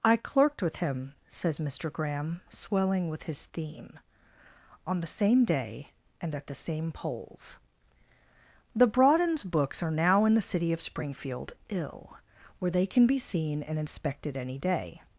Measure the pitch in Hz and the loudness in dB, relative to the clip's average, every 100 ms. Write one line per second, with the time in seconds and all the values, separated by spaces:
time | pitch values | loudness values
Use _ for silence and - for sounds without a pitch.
0 | 220 226 - 262 285 - 170 - 160 131 | 4 2 2 4 4 2 -4 0 -2 -2
1 | 131 - _ - 170 151 151 - 156 - | -6 -12 _ -2 -2 0 -4 -4 -6 -4
2 | 151 143 151 170 _ - - 196 190 190 | -4 -2 -4 -6 _ -14 -2 0 2 0
3 | 175 156 - 147 - - 156 151 - - | -2 -4 -6 -6 -8 -8 -8 -10 -16 -18
4 | _ _ _ _ - - - - - 180 | _ _ _ _ -20 -20 -20 -12 -4 -2
5 | 160 - 202 254 233 147 110 117 139 _ | -2 2 4 6 6 2 0 -10 -14 _
6 | _ _ 165 147 - 139 - 156 165 - | _ _ -4 -4 -6 -8 -4 -4 -4 -4
7 | 165 117 78 - - - _ _ _ _ | -6 -6 -10 -12 -12 -12 _ _ _ _
8 | _ _ _ _ _ _ _ 220 233 247 | _ _ _ _ _ _ _ 4 4 6
9 | 262 320 349 320 185 160 139 - 165 156 | 6 6 2 0 0 0 0 -2 -2 2
10 | 170 196 214 220 - 175 165 165 - - | 4 4 4 2 2 -2 0 -2 -4 -6
11 | 143 135 135 127 139 - - 190 147 - | -6 -6 -8 -6 -8 -14 -8 -6 -6 -10
12 | - - _ _ - - 180 175 196 247 | -18 -20 _ _ -20 -4 0 2 2 4
13 | 240 269 - 170 156 147 151 156 151 - | 4 4 0 -2 0 -2 -2 -4 -4 -4
14 | 139 - 156 135 127 135 180 160 90 - | -6 -4 -6 -6 -6 -4 -2 -2 -4 -14
15 | - | -20